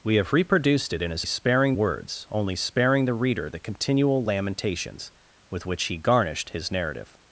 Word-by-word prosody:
We 110 -1 +2
have 105 +5 +1
reproduced 145 -5 +3
it 85 - -3
in 85 - -2
his 80 +2 -3
sparing 130 +2 +2
words, 105 -5 -3
only 100 -3 -2
sparing 130 +8 +2
the 125 - 0
reader 120 0 -1
the - - -10
continual 135 +4 +1
lamentations 100 -3 -3 0.4
with - - -8
which 90 -2 -2
he 90 - -3
garnished 80 - +1
his 85 0 -5
narrative. 90 -5 -5
110 Hz, 170 wpm, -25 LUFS, 90-135 Hz, 0.4 s, reproduced